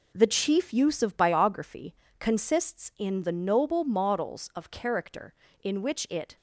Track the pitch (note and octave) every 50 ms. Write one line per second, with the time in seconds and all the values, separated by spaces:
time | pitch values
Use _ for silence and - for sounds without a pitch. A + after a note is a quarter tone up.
0 | _ _ _ F#3 A3+ G#3+ - - - - D4+ E4+ - - - A#3 C#4 D4+ D4 -
1 | A#3+ G#3 - - F3+ E3+ E3+ D#3 F#3 G#3+ F#3+ - D#3 - - - C#3 F3 _ _
2 | _ _ _ _ - A3+ A3+ G#3 - - D#4 E4+ E4 - - - - - _ -
3 | G#3 F#3+ F#3+ F#3+ E3+ F3 E3+ F3 F3+ F#3+ G#3 A#3+ D4 D4 E4 E4+ E4 C#4+ A3 F#3+
4 | F#3+ G3+ G3+ E3+ D3+ - - - - - _ F3 - - - - - A#3+ A#3+ F#3
5 | - - - - - - _ _ _ _ _ _ _ G3 G3 G3 G3 C4+ D#4 -
6 | - - F#3 E3 C#3+ - - _